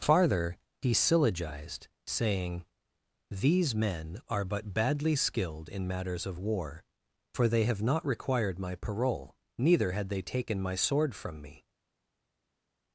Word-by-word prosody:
Farther, 95 - +4 0.2
he 125 -3 +2
syllogized, 85 - +2 0.2
saying, 90 -6 -1 0.6
These 140 - +2
men 90 -4 -2
are 105 -3 -1
but 105 +1 -5
badly 150 - +2
skilled 80 - -1
in 95 -2 -5
matters 90 -1 -3
of 90 -2 -6
war, 90 -6 -4 0.5
for 120 -2 +3
they 115 -1 +3
have 110 -3 0
not 140 +7 +1
required 115 -7 0
my 90 -1 -4
parole, 105 - -3 0.2
neither 145 - +4
had 100 0 -3
they 95 -1 -3
taken 110 -1 -3
my 95 0 -2
sword 140 +3 +2
from 75 -3 -9
me. 75 0 -17
100 Hz, 135 wpm, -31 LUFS, 90-125 Hz, 0.6 s, Farther